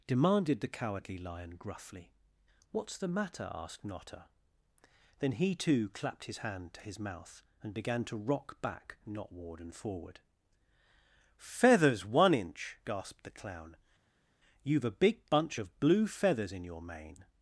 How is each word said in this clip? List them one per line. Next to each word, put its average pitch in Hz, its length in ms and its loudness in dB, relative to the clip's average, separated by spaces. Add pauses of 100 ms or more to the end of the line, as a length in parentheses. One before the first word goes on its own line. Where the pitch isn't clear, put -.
demanded 151 540 4
the 123 60 -4
Cowardly 98 520 -6
Lion 87 380 -10
gruffly. 90 540 -14 (600)
"What's 214 260 -6
the 190 100 -4
matter?" 175 460 -4
asked 82 320 -12
Notta. 90 400 -12 (960)
Then 135 140 0
he 180 220 0
too 120 340 2
clapped - 360 -8
his 113 140 -10
hand 95 340 -8
to - 80 -18
his 98 180 -12
mouth 95 440 -10 (180)
and 107 120 -8
began 117 320 -2
to 120 120 -8
rock 127 440 -4
back - 440 -8
not 104 260 -10
ward 85 280 -12
and 85 160 -14
forward." 87 440 -8 (1160)
Feathers 156 680 6
one 151 300 6
inch - 520 -4
gasped - 380 -8
the - 80 -12
clown, 82 460 -12 (840)
"You've 143 220 2
a 117 80 0
big - 380 2
bunch 156 300 4
of 101 220 -10
blue 196 280 6
feathers 113 460 0
in 90 120 -8
your 85 180 -10
mane!" 80 420 -14 (180)